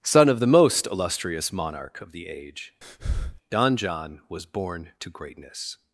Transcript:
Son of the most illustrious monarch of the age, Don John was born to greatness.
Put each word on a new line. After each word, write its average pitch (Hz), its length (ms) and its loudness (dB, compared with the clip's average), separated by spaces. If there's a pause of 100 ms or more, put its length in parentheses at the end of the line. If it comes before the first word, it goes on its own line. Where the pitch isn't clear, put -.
Son 151 240 8
of 127 120 2
the 120 80 4
most 156 400 6
illustrious 87 640 -4
monarch 78 480 -8
of 87 100 -16
the 85 140 -14
age, 73 480 -14 (760)
Don 123 260 2
John 80 520 -8
was 80 180 -10
born 87 520 -8
to - 120 -14
greatness. - 680 -16 (160)